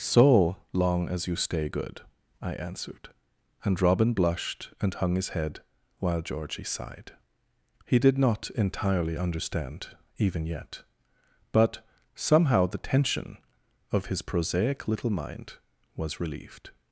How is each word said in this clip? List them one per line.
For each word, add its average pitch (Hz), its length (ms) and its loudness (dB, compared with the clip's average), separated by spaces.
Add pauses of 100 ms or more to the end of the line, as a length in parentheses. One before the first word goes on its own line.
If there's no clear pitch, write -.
"So 117 560 6 (160)
long 90 360 2
as 90 180 -4
you 87 80 -2
stay 78 340 -4
good," - 360 -6 (380)
I 90 120 -6
answered. - 560 -10 (560)
And 95 160 2
Robin 92 320 4
blushed - 680 -2
and 95 140 0
hung 90 240 0
his - 180 -4
head, 78 240 -4 (380)
while 87 240 0
Georgie 78 420 -8
sighed. - 480 -10 (720)
He 127 140 4
did 135 180 6
not 127 340 0
entirely 95 680 0
understand, 82 800 -4 (180)
even 87 300 0
yet, - 380 -8 (680)
but 110 340 2 (300)
somehow 135 500 4
the 90 120 -4
tension - 640 -2 (520)
of 98 140 0
his 95 160 -4
prosaic 92 680 -2
little 110 220 -2
mind 76 440 -6 (420)
was 80 240 -4
relieved. - 500 -8 (220)